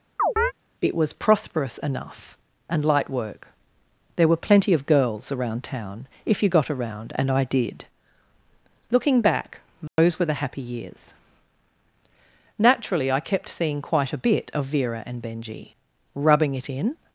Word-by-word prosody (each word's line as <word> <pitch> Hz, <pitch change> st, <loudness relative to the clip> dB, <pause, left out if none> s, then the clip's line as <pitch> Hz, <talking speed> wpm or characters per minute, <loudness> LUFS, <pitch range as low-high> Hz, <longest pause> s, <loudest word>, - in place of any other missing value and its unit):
It -, -, 0 dB
was 160 Hz, -2 st, 0 dB
prosperous 170 Hz, -, +1 dB
enough 135 Hz, -3 st, -7 dB, 0.3 s
and 160 Hz, -3 st, -1 dB
light 145 Hz, -2 st, +3 dB
work. 120 Hz, -6 st, -6 dB, 0.7 s
There 165 Hz, -2 st, +5 dB
were 165 Hz, -, +5 dB
plenty 200 Hz, +2 st, +5 dB
of 140 Hz, -4 st, -1 dB
girls 130 Hz, -5 st, +2 dB
around 125 Hz, -2 st, -3 dB
town 115 Hz, -1 st, -8 dB, 0.2 s
if 215 Hz, -, +1 dB
you 205 Hz, -, +5 dB
got 165 Hz, -5 st, +3 dB
around, 115 Hz, -5 st, -5 dB
and 135 Hz, +1 st, 0 dB
I 135 Hz, 0 st, +2 dB
did. 130 Hz, -4 st, -2 dB, 1.0 s
Looking 250 Hz, +1 st, +4 dB
back, 210 Hz, -, 0 dB, 0.2 s
those 160 Hz, +2 st, +2 dB
were 175 Hz, -, +1 dB
the 155 Hz, -, 0 dB
happy 140 Hz, -1 st, -5 dB
years. 120 Hz, -1 st, -10 dB, 1.4 s
Naturally 205 Hz, -, +3 dB
I 135 Hz, +1 st, +2 dB
kept 190 Hz, +5 st, -3 dB
seeing 150 Hz, -4 st, -1 dB
quite 140 Hz, -2 st, 0 dB
a -, -, -3 dB
bit 235 Hz, -3 st, +1 dB
of 145 Hz, -2 st, -2 dB
Vera 125 Hz, -5 st, -2 dB
and 120 Hz, -1 st, -8 dB
Benji. 115 Hz, -1 st, -10 dB, 0.4 s
Rubbing 150 Hz, 0 st, +4 dB
it 130 Hz, +1 st, -7 dB
in? 200 Hz, -, -3 dB
140 Hz, 145 wpm, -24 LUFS, 125-165 Hz, 1.4 s, There